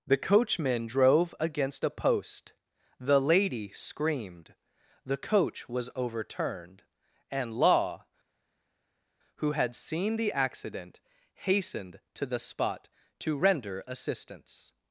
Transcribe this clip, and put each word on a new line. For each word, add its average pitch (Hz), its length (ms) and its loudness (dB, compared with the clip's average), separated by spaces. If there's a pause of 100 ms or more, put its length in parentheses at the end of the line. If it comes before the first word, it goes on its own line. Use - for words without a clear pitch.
The 135 100 6
coachman 139 680 2
drove 135 520 6
against 143 440 -2
a 147 80 0
post, - 600 -2 (460)
the 139 220 4
lady 139 500 2
screamed, 113 840 -4 (500)
the 135 120 -2
coach - 520 0
was 123 260 -2
overturned, 113 880 -6 (460)
and 127 240 -4
Law, 117 520 2 (1300)
who 151 160 0
had 127 220 0
seen 202 420 -2
the 226 140 0
accident, 104 680 -6 (340)
hastened 104 680 -2 (140)
to 139 100 -2
the 123 140 -2
spot - 500 -4 (300)
to 151 200 -2
render 123 500 0
assistance. - 880 -6 (180)